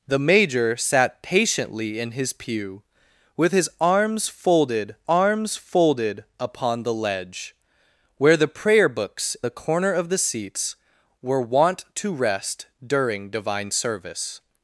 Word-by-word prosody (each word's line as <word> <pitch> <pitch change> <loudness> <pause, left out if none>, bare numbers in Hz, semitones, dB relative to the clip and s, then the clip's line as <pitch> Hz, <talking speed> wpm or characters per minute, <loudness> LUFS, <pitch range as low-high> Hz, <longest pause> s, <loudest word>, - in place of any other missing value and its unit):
The 135 0 +1
Major 140 - +4
sat 125 0 +2
patiently 110 - 0
in 115 0 -5
his 130 +1 -3
pew, 105 -5 -8 0.5
with 170 +4 +3
his 185 -5 +3
arms 205 +5 +2
folded 120 - +1
arms 205 +5 +2
folded 120 - 0 0.2
upon 120 -1 -4
the 120 0 -2
ledge, 95 -5 -6 0.6
where 150 +4 +7
the 155 -2 +3
prayer 215 +8 +4
books - - -4
the - - -3
corner 175 +5 -1
of 180 -2 -2
the 190 - 0
seats 115 - -1 0.5
were 130 +1 -1
wont 145 +10 +2
to 205 -2 -3
rest 125 -9 -3 0.2
during 120 -7 -1
divine 100 -2 -5
service. - - -3
135 Hz, 130 wpm, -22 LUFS, 110-180 Hz, 0.6 s, where